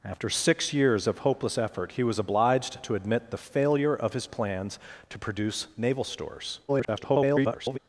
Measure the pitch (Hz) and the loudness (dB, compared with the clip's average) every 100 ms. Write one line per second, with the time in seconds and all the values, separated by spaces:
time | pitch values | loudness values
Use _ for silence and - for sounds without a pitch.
0 | 104 92 107 - - 160 - 147 135 107 | -10 -6 -2 2 2 2 0 4 4 4
1 | 110 98 139 131 113 - 110 - 90 - | 2 0 0 0 -2 -2 -2 -4 -6 -2
2 | 120 107 101 104 120 131 123 - - 104 | 0 0 0 4 4 4 0 -12 -4 -4
3 | 101 117 - 98 - 143 143 143 147 147 | 0 -2 -2 -10 -4 0 2 2 0 0
4 | 113 127 - - 104 92 98 - - - | -2 -2 -6 -4 -2 -2 -6 -10 -18 -20
5 | - 101 - 101 107 - - - 120 135 | -16 -10 -6 -4 -4 -4 -8 -2 -2 0
6 | 113 - 78 - - - - 139 120 110 | -4 -6 -10 -10 -12 -12 0 0 0 -4
7 | - 139 139 143 139 - - 135 | 2 4 6 4 2 0 -4 -6